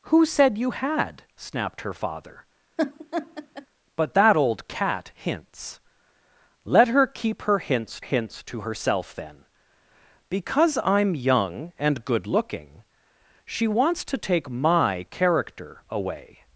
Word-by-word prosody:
'Who 320 +1 +6
said 275 -7 +4
you 250 +2 -1
had?' 295 +5 -3
snapped - - -6
her - - -6
father; - - -9 1.5
'but 160 -1 -1
that 205 0 +7
old 120 -9 +1
cat - - -3
hints.' - - -8 0.9
'Let 240 - +8
her 270 +4 +5
keep 225 -4 -5
her 205 -1 +3
hints 120 - -3
hints 115 -7 -3
to - - -9
herself, - - -2
then. 75 -3 -13 0.8
Because 275 - +1
I'm 200 -1 +3
young 130 - 0
and 145 -4 0
good 120 -4 -1
looking 75 0 -3 0.7
she 230 -1 -1
wants 275 +11 +1
to 270 - -4
take 170 -8 -1
my 125 - +2
character 180 -3 -1
away. - - -7
180 Hz, 125 wpm, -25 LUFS, -, 1.5 s, Let